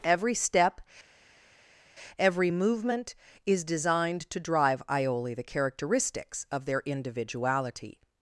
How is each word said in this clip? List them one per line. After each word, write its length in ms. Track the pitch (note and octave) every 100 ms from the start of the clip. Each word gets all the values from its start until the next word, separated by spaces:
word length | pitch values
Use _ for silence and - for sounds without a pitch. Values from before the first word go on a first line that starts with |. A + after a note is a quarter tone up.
Every 300 | E3 F3 A3+
step, 480 | A3+ - F#3 F3 - - - - - - - - - - - - - - -
every 340 | F#3+ F3 F3+
movement 680 | F3 G3+ A#3 A#3+ B3 - - - - -
is 180 | F#3+
designed 640 | D#3+ E3 E3+ E3 E3+ F3 E3
to 100 | F#3+
drive 440 | E3 D#3+ C#3 C3 -
ioli 480 | C#3 C3 A#2+ B2
the 80 | A#2
characteristics 1000 | - D3+ C3+ - D3 B3+ - - - - -
of 140 | C#3+
their 160 | C3+ C3+
individuality. 1200 | C#3+ C#3 C3 A#2+ A2 A#2+ B2 C3+ B2+ - G#2+ - _ _